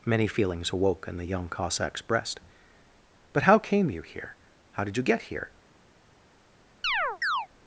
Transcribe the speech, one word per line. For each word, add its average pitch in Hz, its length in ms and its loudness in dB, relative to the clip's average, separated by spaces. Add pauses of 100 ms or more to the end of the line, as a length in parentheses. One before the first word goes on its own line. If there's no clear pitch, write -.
Many 113 200 4
feelings 90 460 0
awoke 95 360 0
in 90 100 -6
the 87 100 -6
young 90 200 -4
Cossack's 87 540 -4
breast. - 380 -2 (920)
"But 143 100 2
how 208 160 8
came 202 320 2
you 82 100 -6
here? - 340 -12 (360)
how 101 120 -4
did 101 140 -2
you 127 60 0
get 214 260 0
here?" - 220 -8 (2250)